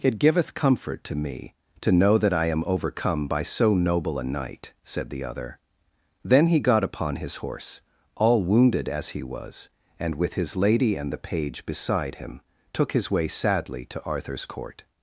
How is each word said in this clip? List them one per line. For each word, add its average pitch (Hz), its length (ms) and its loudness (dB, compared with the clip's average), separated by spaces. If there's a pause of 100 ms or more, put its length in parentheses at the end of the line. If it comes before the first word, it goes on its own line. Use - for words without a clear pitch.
'It 131 160 2
giveth 156 380 2
comfort 127 480 0
to - 120 -6
me 67 380 -6 (260)
to - 120 2
know 98 260 6
that 95 160 2
I 82 140 0
am 80 180 0
overcome 80 640 -2
by 76 160 -2
so 110 320 2
noble 87 420 2
a 64 60 -4
knight,' 65 500 -8 (100)
said - 280 -6
the 67 120 -6
other. 62 360 -10 (640)
Then 135 240 6
he 165 140 4
got 110 240 4
upon 76 320 -4
his 78 200 -8
horse, - 440 -10 (340)
all 113 280 4
wounded 95 460 4
as 73 200 -4
he 73 140 -6
was, 58 460 -10 (300)
and 85 160 -2
with 82 200 -2
his 90 220 -2
lady 107 380 2
and 73 180 -4
the - 120 -8
page 76 400 -4
beside 78 520 -4
him 60 240 -12 (320)
took - 200 0
his 113 180 0
way 85 160 2
sadly 80 600 -2
to - 160 -10
Arthur's 71 420 -6
court. - 400 -12 (180)